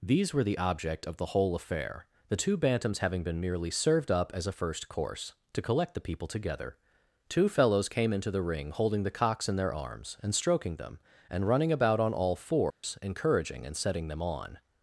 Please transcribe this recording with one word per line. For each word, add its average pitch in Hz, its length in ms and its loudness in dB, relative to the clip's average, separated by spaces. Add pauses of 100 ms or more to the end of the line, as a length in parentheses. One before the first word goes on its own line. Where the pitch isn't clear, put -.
These 127 300 2
were 143 100 4
the 101 140 2
object 82 480 -2
of 82 120 -6
the 87 100 -2
whole 98 260 2
affair; 78 540 -6 (220)
the 104 80 0
two 196 200 0
bantams 123 420 2
having 90 240 0
been 82 160 -2
merely 87 300 -2
served 156 400 2
up 90 240 2
as 87 140 -4
a 98 40 -2
first - 380 -4
course, - 460 -6 (180)
to - 100 -2
collect 151 320 0
the 101 60 -6
people 85 300 -6
together. 73 480 -6 (500)
Two 196 220 2
fellows 107 400 4
came 113 240 2
into 98 180 -2
the 95 100 0
ring 78 300 -2
holding 107 320 0
the 98 80 0
cocks - 380 0
in 98 80 0
their 95 180 0
arms, 60 480 -10
and 104 100 -2
stroking 156 440 0
them, 65 240 -12 (280)
and 95 200 0
running 151 240 4
about 113 260 4
on 110 140 2
all 90 240 2
fours, - 680 -2
encouraging 92 640 -2
and 76 80 -8
setting 85 320 -2
them 78 160 -4
on. 71 360 -6 (240)